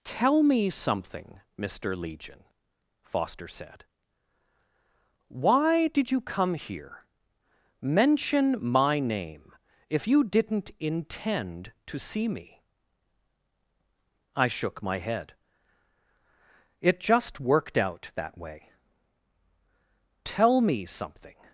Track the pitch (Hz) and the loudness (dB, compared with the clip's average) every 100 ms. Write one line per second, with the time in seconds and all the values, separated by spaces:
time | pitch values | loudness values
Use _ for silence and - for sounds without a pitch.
0 | - - 254 302 294 254 202 - - 101 | -10 0 4 6 6 4 2 -2 -2 -2
1 | - 85 - - _ - 101 - 104 92 | -4 -14 -14 -20 _ -6 -6 -4 -4 -4
2 | 85 76 - - _ _ _ _ _ _ | -6 -8 -14 -18 _ _ _ _ _ _
3 | _ 92 82 - 85 - 78 - - _ | _ -4 -4 -8 -14 -12 -16 -18 -20 _
4 | _ _ _ _ _ _ _ _ _ _ | _ _ _ _ _ _ _ _ _ _
5 | _ _ _ 131 156 254 311 330 320 - | _ _ _ 0 4 4 4 2 2 0
6 | 254 262 - - 185 165 - 87 69 - | 0 -2 -2 0 0 0 -6 -10 -10 -20
7 | _ _ _ _ _ _ _ _ 131 165 | _ _ _ _ _ _ _ _ 0 4
8 | 269 294 - 285 269 254 120 127 139 147 | 4 4 2 2 2 0 2 2 4 2
9 | 127 104 82 76 - - _ _ _ 151 | 0 -2 -6 -12 -20 -20 _ _ _ -4
10 | - 294 226 220 220 214 - - 156 165 | 2 2 4 2 2 -4 -4 -8 -4 -4
11 | 156 - 220 190 95 85 101 _ - 117 | -6 -8 -4 -4 -4 -10 -14 _ -12 -10
12 | - - 226 120 - _ _ _ _ _ | -6 -4 -4 -6 -10 _ _ _ _ _
13 | _ _ _ _ _ _ _ _ _ _ | _ _ _ _ _ _ _ _ _ _
14 | _ _ _ 139 123 - 104 - 98 95 | _ _ _ -2 0 0 -6 -4 -4 -4
15 | 90 113 80 _ _ _ _ _ _ _ | -4 -6 -8 _ _ _ _ _ _ _
16 | _ _ _ _ _ _ _ _ 175 180 | _ _ _ _ _ _ _ _ 0 2
17 | - 233 - - 127 151 - - 95 85 | 2 2 2 -6 2 2 2 0 0 -4
18 | - - 80 85 80 76 _ _ _ _ | -12 -10 -10 -10 -12 -12 _ _ _ _
19 | _ _ _ _ _ _ _ _ _ _ | _ _ _ _ _ _ _ _ _ _
20 | _ _ - - 226 254 220 117 87 - | _ _ -10 2 4 6 4 0 -4 -8
21 | 80 - - - - | -8 -10 -20 -20 -20